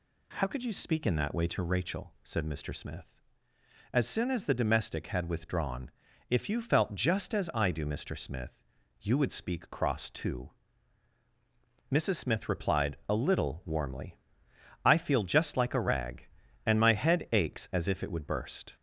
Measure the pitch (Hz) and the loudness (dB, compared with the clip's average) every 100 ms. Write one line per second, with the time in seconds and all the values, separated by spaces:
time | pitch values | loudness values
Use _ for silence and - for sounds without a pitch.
0 | _ _ _ - 196 262 240 196 - 160 | _ _ _ -4 -2 -2 -4 -4 0 0
1 | 110 80 73 85 85 - 85 92 87 80 | 2 0 0 0 -2 -2 0 0 -2 -8
2 | 80 - - - 78 71 - - - 82 | -10 -16 -6 -4 -2 -4 -6 -8 -8 -12
3 | - _ _ _ _ _ _ - - 127 | -14 _ _ _ _ _ _ -20 -2 0
4 | 117 220 247 254 - 120 110 113 - 120 | 2 0 0 0 0 2 4 4 2 -4
5 | - 92 85 82 - 87 71 64 65 _ | -2 -2 0 -4 -2 -2 -2 -4 -10 _
6 | _ _ _ 123 - 226 226 127 104 101 | _ _ _ -2 0 -4 2 2 2 0
7 | 143 196 - 208 175 113 98 80 73 76 | 0 2 0 0 -2 0 0 0 -2 -4
8 | - 73 - 65 62 - _ _ _ _ | -6 -8 -6 -6 -8 -12 _ _ _ _
9 | 95 135 139 - - 85 - - 76 65 | -2 0 2 -2 -2 -6 -6 -2 0 0
10 | - - 101 64 64 _ _ _ _ _ | -6 -4 -4 -4 -8 _ _ _ _ _
11 | _ _ _ _ _ _ _ _ _ 143 | _ _ _ _ _ _ _ _ _ 2
12 | 202 175 - 113 - 98 - 76 71 - | 2 0 0 -2 -2 -2 2 2 2 -2
13 | - 107 143 185 73 76 - 78 69 67 | -2 0 2 2 0 -4 -4 -2 -2 -6
14 | 90 - _ _ _ _ - - 120 160 | -10 -14 _ _ _ _ -20 0 2 4
15 | - 131 98 143 170 - 120 127 90 67 | 4 0 4 2 2 0 0 0 0 0
16 | 60 60 - - - - - 110 113 104 | -2 -8 -18 -20 -20 -6 2 6 6 4
17 | 156 175 - 110 80 - - 90 85 95 | 2 2 2 0 2 -2 0 0 0 -2
18 | 82 82 73 69 - - - - | -2 -4 -2 -4 -2 -8 -8 -14